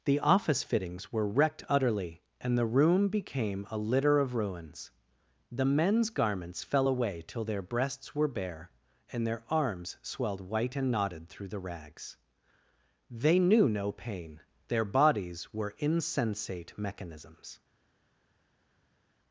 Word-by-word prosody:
The 140 0 +3
office 160 - +4
fittings 95 0 -3
were 110 -2 +1
wrecked 150 +9 +2
utterly 105 -12 +1 0.2
and 125 -1 0
the 120 - +3
room 160 - +5
became 120 - -3
a 110 - -4
litter 135 +7 +3
of 135 -3 +1
ruins. 95 -9 -5 0.6
The 130 +2 0
men's 190 +12 +3
garments 95 - -2
fell 135 -1 +2
away 120 -10 0
till 115 -2 -5
their 105 -3 -3
breasts 130 +9 -3
were 150 0 +2
bare 90 - -7 0.4
and 115 -2 -2
their 115 0 -3
arms 120 - -1
swelled 105 -7 -4
white 110 +8 -3
and 130 -1 0
knotted 100 -7 -2
through 100 0 -11
the 100 - -6
rags. 85 -5 -10 0.9
They 150 +10 +4
knew 200 0 +6
no 100 -2 -1
pain, 85 -10 -9 0.3
their 115 -2 +1
bodies 100 - +2
were 105 -1 -4
insensate 110 - -2
mechanisms. 85 -6 -9
110 Hz, 135 wpm, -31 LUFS, 95-140 Hz, 0.9 s, knew